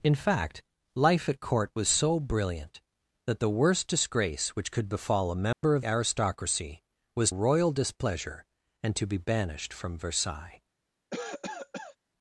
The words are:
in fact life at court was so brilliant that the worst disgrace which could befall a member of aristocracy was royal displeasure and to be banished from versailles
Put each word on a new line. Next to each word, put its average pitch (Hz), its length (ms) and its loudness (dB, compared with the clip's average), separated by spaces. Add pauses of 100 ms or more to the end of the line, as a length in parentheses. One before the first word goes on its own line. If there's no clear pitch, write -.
in 151 120 6
fact 139 480 -2 (320)
life 160 340 4
at 143 100 -2
court 110 360 0
was 104 120 0
so 160 320 2
brilliant 98 640 -2 (460)
that 117 120 0
the 110 100 2
worst 143 380 2
disgrace 101 640 0
which - 220 -4
could 110 180 -2
befall 101 420 0
a 87 40 -2
member 117 400 2
of 127 100 -2
aristocracy 98 1000 -2 (340)
was 113 140 4
royal 143 440 2
displeasure - 760 -4 (360)
and 110 140 0
to 110 100 -2
be 98 120 -2
banished 90 560 -2
from 87 240 -8
versailles 85 640 -6 (1600)